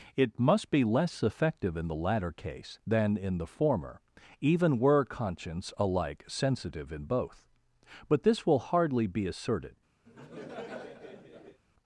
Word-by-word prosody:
It 130 -5 +1
must 205 - +3
be 150 -4 +5
less 130 +10 +1
effective 110 - -1
in 85 0 -4
the 80 - -5
latter 90 +2 -1
case - - -12
than 105 0 +2
in 95 -2 -4
the 85 0 -6
former, 130 - -1 0.4
even 160 -4 +3
were 140 +2 +6
conscience 90 -3 -7
alike 90 -7 -1
sensitive 90 - -3
in 75 -1 -9
both. - - -4 0.6
But 150 - +2
this 220 -1 +3
will 150 -6 +5
hardly 135 -6 +1
be 95 +2 -3
asserted. 85 - -5
110 Hz, 130 wpm, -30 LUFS, 85-145 Hz, 0.6 s, were